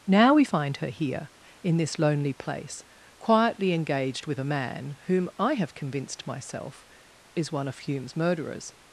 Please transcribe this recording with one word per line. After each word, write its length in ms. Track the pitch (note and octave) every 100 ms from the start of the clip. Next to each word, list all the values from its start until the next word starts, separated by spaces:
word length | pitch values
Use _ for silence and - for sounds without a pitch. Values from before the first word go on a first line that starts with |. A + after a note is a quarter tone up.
| -
Now 260 | G3 A#3+
we 100 | D4+
find 360 | C#4 E3 C#3+ C#3
her 120 | D3+
here 420 | - D3 C3 D3+ - - -
in 140 | F#3 E3
this 220 | D3+ -
lonely 340 | D3+ D3 C#3+
place, 520 | C3 - C#3 D3 - - - - -
quietly 540 | - A3 A3+ - F#3+
engaged 540 | E3+ D#3 C#3 C3+ B2 D#3
with 120 | C3+
a 60 |
man 520 | C3+ D3 B2 - C3+ C#3+ -
whom 220 | F#3 F3+ -
I 160 | G#3+
have 200 | D4 D#3
convinced 520 | - C#3+ C#3 - - -
myself 600 | C3 - C#3 - - - - - - -
is 180 | - D#3
one 160 | C#3+ C#3
of 100 | -
Hume's 360 | - C#3 B2
murderers." 580 | D#3+ E3+ E3+ B2 - - - -